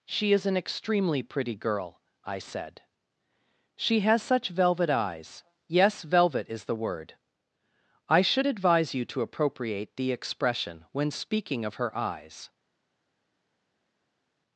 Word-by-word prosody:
"She 210 -1 +2
is 200 -1 +3
an 190 -1 +2
extremely 185 -5 0
pretty 125 -2 -4
girl," 100 -4 -4 0.2
I - - -5
said. - - -10 0.9
"She 225 -1 +2
has 220 +2 +4
such 255 +2 +1
velvet 180 -2 +2
eyes 85 - -2 0.2
yes, 190 +4 +4
velvet 175 -1 +3
is 115 -1 -9
the 115 - -2
word. 100 -8 -6 0.9
I 165 +4 +7
should 270 +9 +3
advise 175 - +3
you 125 -2 -2
to - - -4
appropriate 115 -8 -3
the 130 0 -1
expression 120 -9 -2
when 145 +2 -1
speaking 150 - -3
of 105 - -5
her - - -3
eyes. 80 +1 -6
150 Hz, 130 wpm, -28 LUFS, -, 0.9 s, I